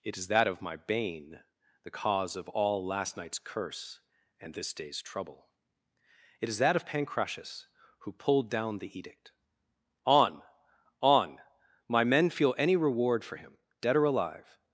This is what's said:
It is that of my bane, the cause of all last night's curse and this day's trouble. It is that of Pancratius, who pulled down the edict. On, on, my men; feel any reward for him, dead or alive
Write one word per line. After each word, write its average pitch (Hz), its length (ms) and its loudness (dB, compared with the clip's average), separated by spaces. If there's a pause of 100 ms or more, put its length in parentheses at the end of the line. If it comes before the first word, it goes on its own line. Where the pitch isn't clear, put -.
It 107 140 -6
is 92 100 -8
that 107 200 4
of 92 140 -4
my 85 140 -6
bane, 82 640 -6 (420)
the 85 80 -12
cause 95 440 -2
of 92 140 -10
all 104 360 0
last 95 320 -4
night's 85 220 -10
curse - 600 -10 (400)
and 80 140 -14
this 82 200 -8
day's 73 280 -10
trouble. 76 500 -12 (880)
It 117 100 -4
is 107 80 -4
that 143 180 2
of 170 100 -2
Pancratius, - 840 -6 (320)
who - 120 -12
pulled 139 380 0
down 113 280 -2
the 95 200 -12
edict. - 360 -16 (720)
On, 127 360 6 (600)
on, 123 380 4 (480)
my 117 160 4
men; 139 260 6
feel 143 280 2
any 165 180 4
reward 123 480 2
for - 120 -12
him, - 240 -18 (240)
dead 123 140 2
or 151 80 6
alive 92 560 -2 (140)